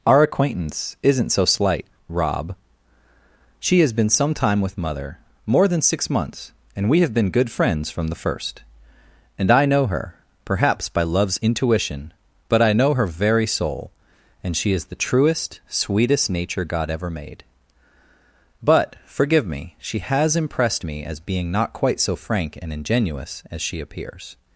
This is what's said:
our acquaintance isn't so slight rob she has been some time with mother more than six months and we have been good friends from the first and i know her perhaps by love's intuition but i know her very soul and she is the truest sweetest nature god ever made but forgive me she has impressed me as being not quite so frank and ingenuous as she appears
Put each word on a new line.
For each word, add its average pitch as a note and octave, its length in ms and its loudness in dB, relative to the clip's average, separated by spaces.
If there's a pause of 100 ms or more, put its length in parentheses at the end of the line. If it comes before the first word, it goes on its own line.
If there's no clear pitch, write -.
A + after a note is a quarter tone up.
our C#3 180 6
acquaintance B2+ 800 -2
isn't C3 260 2
so F#2+ 160 2
slight F#2 400 0 (240)
rob E2 460 -2 (1040)
she F3+ 220 2
has C3 120 4
been A2 160 2
some D3 240 2
time G#2 260 2
with F#2+ 180 -2
mother D2 420 -6 (260)
more D3 220 4
than E3+ 140 2
six - 280 -2
months F#2 420 -4 (240)
and G2+ 140 0
we E3 120 4
have C#3 120 0
been G#2+ 160 2
good A#2+ 220 2
friends E2 400 0
from E2 160 -2
the D#2 80 -2
first - 480 -6 (720)
and F#2+ 140 2
i C#3 160 6
know C#3 180 4
her F2 300 -4 (280)
perhaps G2 460 0
by E2+ 140 0
love's F#2 380 0
intuition A2 720 0 (340)
but A2+ 140 2
i A2+ 100 6
know B2+ 220 4
her A#2+ 140 2
very G#2+ 400 0
soul - 440 -4 (500)
and F2 140 -4
she - 160 0
is F2+ 140 0
the - 100 -14
truest - 720 0
sweetest A#2+ 640 0
nature F2 340 -4
god D#2+ 260 -2
ever E2 200 -4
made D#2 340 -10 (1200)
but D3 320 2 (100)
forgive C#3+ 420 0
me D#2 340 -8
she - 180 -6
has D3 380 0
impressed C3+ 480 -2
me D2+ 220 -6
as D#2 160 -8
being F2+ 300 -4
not G#2 220 -2
quite - 260 -2
so F#2 160 -2
frank F2 460 -4
and D#2+ 100 -8
ingenuous D2+ 800 -4
as D#2+ 120 -8
she - 180 -6
appears - 560 -12 (180)